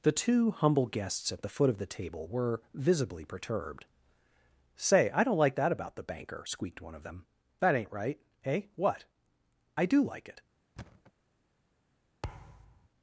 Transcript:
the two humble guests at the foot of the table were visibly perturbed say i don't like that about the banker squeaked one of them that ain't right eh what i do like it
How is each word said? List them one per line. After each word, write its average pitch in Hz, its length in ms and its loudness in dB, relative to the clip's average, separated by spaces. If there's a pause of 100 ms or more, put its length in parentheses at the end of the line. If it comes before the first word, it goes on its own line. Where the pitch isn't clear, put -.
the 156 80 6
two 233 400 4
humble 147 360 4
guests 101 440 -4
at - 100 -8
the - 80 -8
foot 139 200 4
of 107 80 0
the 98 80 -4
table 82 420 -8
were 117 360 -2 (100)
visibly 131 520 0
perturbed 90 640 -8 (880)
say 151 340 4
i 147 140 2
don't 233 120 2
like 143 200 4
that 156 160 2
about - 240 -6
the 80 60 -10
banker 80 420 -10
squeaked - 380 -8
one 82 120 -12
of 78 80 -14
them 90 240 -12 (340)
that 180 160 4
ain't 110 160 -2
right 107 280 -4 (240)
eh 151 180 0 (140)
what - 300 -2 (720)
i 175 80 2
do 277 180 4
like - 240 -8
it - 140 -18 (2500)